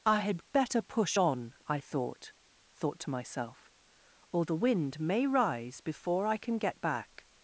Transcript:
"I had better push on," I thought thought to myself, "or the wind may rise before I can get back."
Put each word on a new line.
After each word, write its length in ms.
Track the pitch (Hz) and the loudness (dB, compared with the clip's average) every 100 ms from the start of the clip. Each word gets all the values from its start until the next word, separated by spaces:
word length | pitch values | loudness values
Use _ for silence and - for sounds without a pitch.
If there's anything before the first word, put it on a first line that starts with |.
"I 160 | - 214 | 4 4
had 200 | 196 180 - | 2 -4 0
better 300 | 277 254 233 | 0 2 0
push 380 | - - 196 202 | 0 0 2 4
on," 400 | 175 127 117 - - | 4 2 -6 -12 -4
I 140 | 147 | -4
thought 520 | - 143 123 - - - _ _ _ | -2 -2 -2 -6 -18 -20 _ _ _
thought 300 | - 151 - | -4 -4 -4
to 100 | - | -6
myself, 580 | 131 120 - 117 123 - _ _ _ _ _ _ | -6 -6 -8 -8 -10 -20 _ _ _ _ _ _
"or 140 | 175 | -2
the 100 | 165 | 0
wind 460 | 160 240 208 143 143 | 2 2 2 0 -2
may 260 | 156 208 277 | -2 0 2
rise 540 | 269 202 120 120 - | 2 2 0 -6 -8
before 480 | - 156 - 175 214 | -8 -6 -2 0 0
I 100 | 214 | -2
can 220 | - 226 | -2 -2
get 240 | 202 - | -2 -2
back." 460 | 165 123 - - - _ | -4 -4 -6 -18 -20 _